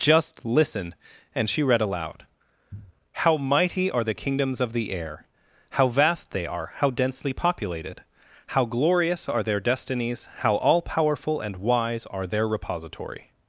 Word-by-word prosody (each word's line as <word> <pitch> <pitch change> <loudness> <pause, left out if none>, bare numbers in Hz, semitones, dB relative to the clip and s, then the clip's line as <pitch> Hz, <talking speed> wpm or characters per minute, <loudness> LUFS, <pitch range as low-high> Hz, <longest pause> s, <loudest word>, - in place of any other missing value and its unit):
Just 160 +1 +4
listen!" 115 - +1 0.4
and 110 - 0
she 150 - +1
read 125 -5 +4
aloud: 90 -7 -4 0.9
"'How 165 -2 +3
mighty 175 +7 +2
are 120 - +1
the 110 -2 -2
Kingdoms 135 +2 -1
of 125 -3 -1
the 115 -3 -2
Air! 80 -5 -7 0.5
How 135 -1 +5
vast 150 +7 +3
they 90 -3 -3
are 85 -1 -6
how 140 - +3
densely 130 +1 -1
populated 110 - -3 0.5
how 135 - +5
glorious 165 +8 +1
are 115 -3 0
their 105 -2 0
destinies 120 +1 -1
how 110 -4 +2
all 170 - +4
powerful 155 -1 0
and 105 -3 -6
wise 115 +2 0
are 95 -1 -5
their 105 +4 0
repository! 85 -6 -7
120 Hz, 150 wpm, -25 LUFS, 105-150 Hz, 0.9 s, How